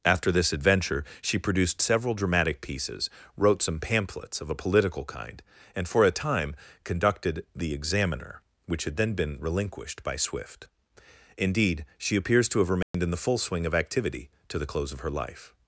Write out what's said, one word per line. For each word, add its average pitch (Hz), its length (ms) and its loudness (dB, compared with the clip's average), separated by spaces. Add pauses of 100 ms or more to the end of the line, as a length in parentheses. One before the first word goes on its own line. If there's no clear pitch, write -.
After 90 280 4
this 87 200 4
adventure, 78 540 2 (160)
she - 160 -2
produced 95 420 0
several 117 360 2
dramatic 87 460 0
pieces, - 480 -8 (280)
wrote 101 240 6
some 80 180 -2
pamphlets - 640 -4
of 73 80 -8
a 78 60 -2
political 90 500 2
kind, 58 380 -12 (320)
and 90 120 -2
for 113 160 6
a 92 80 8
time 82 440 -2 (280)
conducted 90 640 0 (100)
"The 78 200 -2
Examiner," 78 680 -2 (240)
which 85 200 -4
had 76 120 -4
then 110 160 0
been 76 260 -2
relinquished 85 600 -4
by 67 140 -6
Swift. - 540 -6 (680)
Indeed, 95 480 2 (140)
she - 160 -2
appears 117 340 4
to 113 100 0
have 92 120 2
remained 90 320 0
in 85 80 0
the 85 120 -4
full 127 140 2
swing 85 300 -2
of 80 80 -2
activity 80 560 -2 (160)
to - 100 -6
the 73 100 -2
close 71 280 -4
of 67 80 -12
her 78 100 -4
life. - 420 -8 (160)